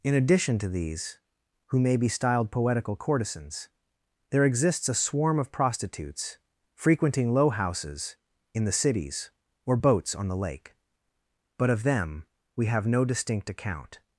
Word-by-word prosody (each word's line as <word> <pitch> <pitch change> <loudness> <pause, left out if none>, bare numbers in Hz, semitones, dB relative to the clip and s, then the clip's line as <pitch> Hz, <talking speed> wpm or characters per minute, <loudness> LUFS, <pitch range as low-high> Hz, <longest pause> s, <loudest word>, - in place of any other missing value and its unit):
In 140 +1 +2
addition 140 -1 +4
to 100 -2 -4
these, 80 -3 -6 0.5
who 130 - +1
may 125 0 +4
be 120 -1 +2
styled 120 0 +1
poetical 120 -3 0
courtesans, 100 - -4 0.6
there 140 +1 +5
exists 140 +4 +3
a 130 - -1
swarm 155 +5 +2
of 140 -2 -2
prostitutes 100 - -3 0.3
frequenting 140 -7 +2
low 145 +2 +6
houses 85 - -4 0.4
in 110 -1 0
the 100 - -1
cities 95 - 0 0.3
or 125 -1 +2
boats 120 - +3
on 100 -1 -4
the 90 - -4
lake; 90 -9 -7 0.8
but 125 - +2
of 120 -3 +1
them 85 - -1 0.3
we 120 - 0
have 110 -1 0
no 120 +2 +3
distinct 115 -5 -2
account. 95 -7 -9
120 Hz, 150 wpm, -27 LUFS, 95-135 Hz, 0.8 s, low